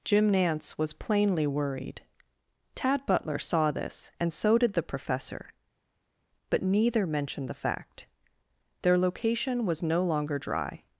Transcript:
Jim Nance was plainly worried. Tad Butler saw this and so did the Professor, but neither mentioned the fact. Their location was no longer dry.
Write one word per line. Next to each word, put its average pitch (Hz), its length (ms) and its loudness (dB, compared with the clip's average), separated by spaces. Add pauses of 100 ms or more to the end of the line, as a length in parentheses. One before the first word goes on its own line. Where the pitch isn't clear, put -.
Jim 214 260 4
Nance 180 480 0
was 156 160 -2
plainly 208 520 0
worried. 139 560 -2 (760)
Tad 269 300 0
Butler 160 340 0
saw 156 320 2
this - 480 -6
and 170 140 0
so 214 240 4
did 226 160 2
the 165 100 2
Professor, - 680 -6 (1000)
but 196 120 2
neither 208 440 0
mentioned 143 420 -4
the 139 60 -8
fact. - 520 -6 (760)
Their 180 160 4
location 226 680 0
was 175 180 0
no 170 200 2
longer 151 360 0
dry. - 460 -6 (160)